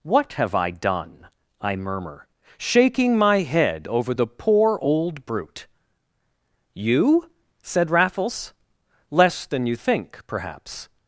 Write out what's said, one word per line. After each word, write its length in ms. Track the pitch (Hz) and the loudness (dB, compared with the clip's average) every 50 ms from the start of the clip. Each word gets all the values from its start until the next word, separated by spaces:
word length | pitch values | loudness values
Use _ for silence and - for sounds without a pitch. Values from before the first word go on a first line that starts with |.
| _ | _
"What 300 | 151 202 285 277 - - | 2 2 2 2 0 -2
have 220 | - 123 98 98 | -4 -2 0 0
I 160 | 95 90 87 | 0 0 0
done!" 580 | 87 87 - 101 92 87 82 82 76 - - - _ _ _ _ _ _ | -4 -2 -2 -2 -2 -2 -4 -8 -16 -20 -20 -20 _ _ _ _ _ _
I 160 | - 101 98 | -6 -6 -4
murmur, 520 | 95 95 95 95 95 90 78 71 - - _ _ _ _ _ - _ | -4 -4 -6 -6 -6 -6 -10 -14 -16 -20 _ _ _ _ _ -20 _
shaking 600 | - - - 240 254 262 254 - 254 247 240 220 | -10 2 4 4 4 4 2 0 0 2 2 4
my 220 | 208 208 208 196 | 4 4 2 2
head 460 | 175 123 139 170 151 95 80 80 78 - | 0 0 0 0 2 0 -2 -4 -8 -4
over 260 | 113 120 120 123 | -2 -2 -2 -2
the 140 | 123 123 120 | 0 -2 -2
poor 520 | 117 _ - - 220 214 208 220 220 220 - | -2 _ -4 0 2 4 4 4 2 0 -2
old 460 | - 139 151 156 165 175 160 139 - | -2 0 0 0 -2 -4 -8 -10 -10
brute. 400 | - 113 101 80 - _ - - _ _ _ _ _ _ _ _ _ _ _ _ _ _ _ _ _ _ _ _ _ _ | -6 -6 -6 -6 -8 _ -20 -20 _ _ _ _ _ _ _ _ _ _ _ _ _ _ _ _ _ _ _ _ _ _
"You?" 560 | 90 104 113 120 139 202 277 311 339 - _ _ _ _ _ _ _ | -6 -2 0 2 2 4 4 2 2 0 _ _ _ _ _ _ _
said 280 | _ - - 180 175 156 | _ -4 -2 -2 0 2
Raffles. 640 | 165 170 180 185 - 202 185 240 - - - - _ _ _ _ _ _ _ _ _ _ _ _ | 2 2 2 2 0 -4 -6 -4 -6 -10 -14 -14 _ _ _ _ _ _ _ _ _ _ _ _
"Less 360 | 147 160 180 180 - - - | 4 4 4 4 4 -4 -8
than 200 | _ 151 131 123 | _ -4 -2 -2
you 80 | 120 117 | -2 -4
think, 480 | 113 - 254 240 160 92 - - - - | -2 0 0 0 0 -2 -8 -16 -20 -12
perhaps!" 640 | - 110 95 82 85 76 - _ - - - - _ _ _ _ | -8 -8 -6 -6 -8 -12 -14 _ -18 -16 -16 -18 _ _ _ _